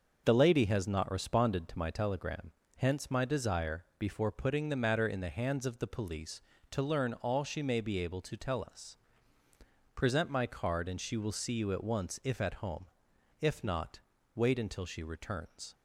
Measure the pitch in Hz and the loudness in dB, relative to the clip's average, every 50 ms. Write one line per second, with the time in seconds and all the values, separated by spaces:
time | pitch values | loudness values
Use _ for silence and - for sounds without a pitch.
0 | _ _ _ _ _ 123 113 120 143 170 170 147 113 92 110 101 92 104 98 95 | _ _ _ _ _ 6 8 8 8 8 8 6 6 6 4 2 2 2 2 2
1 | 92 - 95 92 - - - 117 120 117 95 90 82 - - 90 82 82 - - | 2 0 -2 -4 -2 2 4 4 4 4 2 0 -4 -4 -4 -2 -2 -2 0 0
2 | 107 104 98 90 - 80 80 - - 85 _ _ _ _ _ - - 131 143 147 | 0 0 -2 -2 -4 -6 -6 -6 -10 -16 _ _ _ _ _ 0 2 2 2 0
3 | - - 131 127 127 127 147 143 123 110 92 85 82 78 78 85 - _ _ _ | -4 -2 0 0 2 2 0 0 2 2 2 2 2 0 -2 -4 -8 _ _ _
4 | 107 101 - - 110 107 - - - 135 139 147 151 151 143 131 117 110 110 110 | -4 -2 0 0 -2 -2 0 0 -2 0 0 0 0 0 0 0 2 2 4 4
5 | 113 107 104 95 90 87 - 113 120 131 139 139 123 131 117 - 123 104 - - | 2 2 0 -2 -4 -4 -4 -2 -2 -2 -2 0 -2 -4 -2 -2 -6 -4 -4 -6
6 | 110 87 82 78 78 - - - _ _ _ _ - _ - - 135 143 160 147 | -4 -4 -4 -6 -6 -8 -12 -14 _ _ _ _ -18 _ -4 -2 0 0 2 2
7 | 131 120 113 - - 120 127 139 147 - - 156 147 135 120 117 107 110 101 92 | 0 0 -2 -2 -2 0 0 0 0 -2 -4 -2 0 2 2 2 2 0 0 0
8 | 87 85 90 92 - - - - - 135 131 113 - - - - - - - _ | 0 -2 -4 -6 -6 -8 -10 -8 -4 -4 -2 -2 -4 -8 -12 -16 -16 -16 -18 _
9 | _ _ _ _ _ _ _ _ _ _ - _ - _ _ _ _ _ _ - | _ _ _ _ _ _ _ _ _ _ -20 _ -20 _ _ _ _ _ _ 0
10 | 135 127 123 151 170 135 143 131 123 - - - - 92 85 85 87 90 92 92 | 2 2 2 2 0 0 0 -2 -2 -2 -4 -2 0 0 0 0 -2 -4 -4 -6
11 | - - 120 110 104 107 101 - - - 120 113 107 98 95 - 92 107 117 107 | -4 -4 -4 -2 -2 -2 -2 -4 -4 -2 -2 0 0 0 0 -2 0 -2 -2 -2
12 | 92 90 - - - 131 120 - 104 87 - - - 98 80 78 92 - _ _ | -2 -4 -8 -6 -4 -4 -2 0 -2 -2 -2 -4 -6 -6 -6 -6 -10 -16 _ _
13 | _ _ _ _ _ _ _ _ 151 151 143 - - 107 90 82 - - - - | _ _ _ _ _ _ _ _ 0 0 0 0 -2 -2 -2 -2 -2 -6 -10 -20
14 | _ _ _ _ _ _ _ 107 117 127 131 123 113 98 - - 90 - - - | _ _ _ _ _ _ _ 2 4 4 4 2 -2 -4 -4 -6 -6 -6 -6 -8
15 | 80 80 82 - - - 104 82 82 - _ - - - - _ | -6 -8 -8 -8 -6 -6 -6 -6 -6 -10 _ -16 -16 -16 -14 _